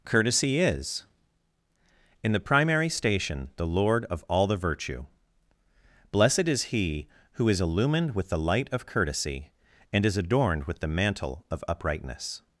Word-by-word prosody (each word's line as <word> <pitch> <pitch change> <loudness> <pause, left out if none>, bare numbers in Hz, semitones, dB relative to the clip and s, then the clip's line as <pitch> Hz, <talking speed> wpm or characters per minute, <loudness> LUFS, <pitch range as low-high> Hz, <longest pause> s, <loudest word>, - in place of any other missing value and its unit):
Courtesy 125 +5 +3
Is, 185 - 0 1.2
In 110 - +1
the 105 - +2
primary 155 - +4
station, 95 - -1
the 85 - -4
lord 105 +7 +2
of 90 -8 -7
all 95 +3 +3
the 105 0 0
virtue. 80 -8 -4 1.1
Blessed 125 - +5
Is 140 -7 +2
he 80 -10 -2 0.3
who 120 - 0
Is 100 -3 +3
Illumined 135 - +1
with 95 - -3
the 90 - -1
light 100 +12 +1
of 125 -1 -3
Courtesy 70 0 -2 0.4
and 100 +1 +3
Is 105 -2 +2
adorned 90 - +1
with - - -7
the - - -4
mantle 90 -5 -2
of - - -6
Uprightness." - - -5
105 Hz, 150 wpm, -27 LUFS, 85-125 Hz, 1.2 s, Blessed